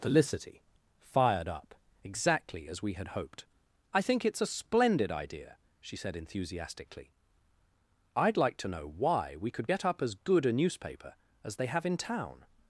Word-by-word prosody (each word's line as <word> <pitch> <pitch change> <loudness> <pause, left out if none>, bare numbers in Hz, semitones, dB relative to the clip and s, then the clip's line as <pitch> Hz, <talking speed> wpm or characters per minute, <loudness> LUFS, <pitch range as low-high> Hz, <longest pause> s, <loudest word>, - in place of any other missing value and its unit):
Felicity 145 +2 +3 0.3
fired - - +3
up, - - -9 0.3
exactly - - 0
as 90 - -8
we 105 -1 -3
had 95 +1 -9
hoped. - - -8 0.5
"I 195 - +5
think 245 +3 +2
it's 220 - +1
a 215 - +3
splendid 215 - +3
idea," 75 -4 -8 0.2
she - - -11
said 95 - -6
enthusiastically. 85 0 -9 1.0
"I'd - - +4
like - - +3
to - - -5
know 80 -5 -7
why 75 - 0
we 115 +4 -5
could 120 -1 -6
get 190 - 0
up 175 -5 +1
as 120 -5 0
good 170 - +3
a 125 - +4
newspaper 165 +8 -2 0.3
as 105 - -7
they 130 - -1
have 170 +6 -1
in 180 0 +1
town! 235 +7 -5
130 Hz, 165 wpm, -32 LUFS, -, 1.0 s, I